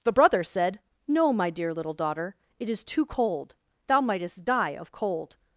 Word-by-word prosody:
The 235 - +4
brother 270 - +7
said, 185 +4 0 0.3
"No, 300 -1 +4
my 180 -5 +1
dear 165 -1 -4
little 160 -1 -5
daughter, 160 +4 -4 0.2
it 235 -1 -5
is 220 -3 -3
too 310 - +1
cold, 245 -5 -2 0.3
thou 270 0 +6
mightest 185 -7 -2
die 250 0 +1
of - - -14
cold." 190 -7 -4
195 Hz, 185 wpm, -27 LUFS, 170-250 Hz, 0.3 s, brother